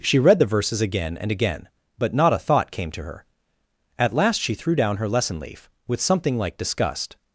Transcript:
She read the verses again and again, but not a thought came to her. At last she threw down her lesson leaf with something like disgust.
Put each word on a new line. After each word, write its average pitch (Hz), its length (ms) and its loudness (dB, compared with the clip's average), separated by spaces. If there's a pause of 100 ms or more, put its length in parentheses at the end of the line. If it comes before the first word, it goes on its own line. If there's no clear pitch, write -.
She - 180 2
read 175 200 8
the 151 80 4
verses 104 360 -2
again 87 360 -2
and 107 120 -6
again, 101 380 -2 (300)
but 110 160 -2
not 151 180 4
a 98 60 2
thought - 320 0
came 82 220 -6
to 80 120 -10
her. - 220 -14 (720)
At 120 160 0
last 202 260 0
she - 140 -4
threw 165 220 -2
down 104 220 2
her 107 100 -4
lesson 104 320 -2
leaf - 300 -16 (180)
with 120 140 -2
something 165 360 0
like 95 200 -4
disgust. - 580 -4 (180)